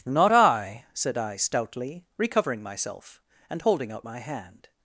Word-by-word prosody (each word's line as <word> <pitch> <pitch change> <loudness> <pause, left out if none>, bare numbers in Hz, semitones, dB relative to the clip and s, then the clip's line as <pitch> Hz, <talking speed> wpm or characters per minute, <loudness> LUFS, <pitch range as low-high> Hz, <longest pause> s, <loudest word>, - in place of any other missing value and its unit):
"Not 155 - +4
I," 115 - +5
said - - -2
I 110 -3 -5
stoutly, 125 - -3
recovering 215 - -1
myself, 100 -1 -8 0.3
and 165 - -7
holding 165 - 0
out 110 +2 -12
my 115 +2 -12
hand. 110 - -12
125 Hz, 150 wpm, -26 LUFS, 110-175 Hz, 0.3 s, I